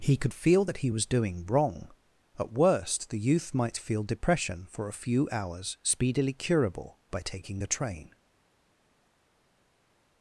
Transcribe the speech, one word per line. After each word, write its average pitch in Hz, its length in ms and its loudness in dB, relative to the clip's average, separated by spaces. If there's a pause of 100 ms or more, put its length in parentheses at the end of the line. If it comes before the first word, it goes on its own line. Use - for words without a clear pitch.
He 139 160 6
could - 160 0
feel 185 320 4
that 180 140 -4
he 127 120 0
was 113 180 0
doing 98 420 0
wrong. 123 420 0 (480)
At - 140 -4
worst, 135 580 2
the 113 80 -4
youth 135 340 2
might 120 240 0
feel 107 280 -2
depression 98 680 -2
for 104 180 -6
a 101 40 -8
few 123 400 0
hours 92 500 -6
speedily 131 520 0
curable - 680 0 (100)
by 95 120 -4
taking 98 380 -8
the 98 80 -2
train. 98 480 -6 (2000)